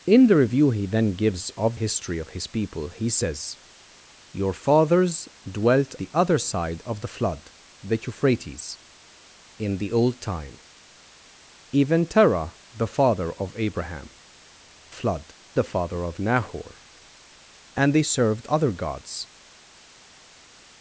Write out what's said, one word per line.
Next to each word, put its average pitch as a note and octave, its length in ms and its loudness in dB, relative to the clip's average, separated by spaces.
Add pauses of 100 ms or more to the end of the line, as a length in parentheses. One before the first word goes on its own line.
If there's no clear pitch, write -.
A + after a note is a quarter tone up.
In A#3+ 200 8
the G#3 80 8
review C3+ 360 6
he G#2 160 0
then G#2+ 260 2
gives F#2 380 0
of A2+ 260 -2
history G2 440 -4
of D#2+ 120 -8
his - 180 -10
people, F#2 420 -6
he A2+ 180 -6
says: - 500 -6 (760)
"Your F#2+ 200 -2
fathers D#3+ 760 2 (200)
dwelt A#2+ 480 2
the F#2+ 160 -8
other E3+ 240 2
side E2+ 480 -4
of A2+ 140 -6
the G#2 80 -10
flood, F2+ 460 -6 (280)
the G#2+ 160 -2
Euphrates, - 840 -2 (800)
in G2+ 180 -2
the F#2 160 -6
old A#2+ 280 2
time; D2+ 380 -8 (1120)
even D#3 360 2
Terah, G2+ 480 2 (200)
the A2 140 -4
father F#2 440 0
of F#2+ 240 -8
Abraham, E2 540 -6 (800)
flood E2+ 460 -6 (200)
the A#2+ 140 0
father F2 360 -4
of E2+ 140 -8
Nahor, - 640 -4 (920)
and C#3 200 2
they D#3 80 4
served A2+ 460 0
other D3+ 220 2
gods. D2+ 580 -10 (1500)